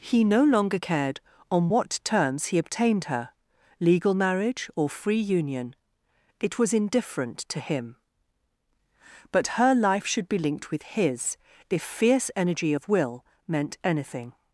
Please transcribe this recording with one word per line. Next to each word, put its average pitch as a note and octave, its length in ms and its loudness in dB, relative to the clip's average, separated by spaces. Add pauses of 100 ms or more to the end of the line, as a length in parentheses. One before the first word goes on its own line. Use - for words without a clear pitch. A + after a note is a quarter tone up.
He A#3 200 4
no G#3+ 200 4
longer G3+ 360 4
cared C#3+ 420 -2 (320)
on F3 180 2
what - 360 0
terms D3 440 0
he F3 120 0
obtained A3 460 0
her, A#2+ 260 -6 (500)
legal F3 320 4
marriage F#3+ 640 -2
or D3 160 0
free G#3+ 280 -2
union, D3 560 -2 (640)
it - 200 -4
was A3+ 120 2
indifferent G#3 680 -2 (100)
to - 100 -8
him. A#2+ 380 -6 (1300)
But - 280 0
her B3+ 140 6
life G3+ 320 2
should - 240 -4
be - 80 0
linked D3+ 340 -2
with D#3 120 -4
his D3 560 -2 (320)
if F3 100 0
fierce B3 560 0
energy E3+ 380 0
of D3 160 -4
will C3 360 0 (220)
meant D3 380 -4
anything. C3+ 500 -4 (180)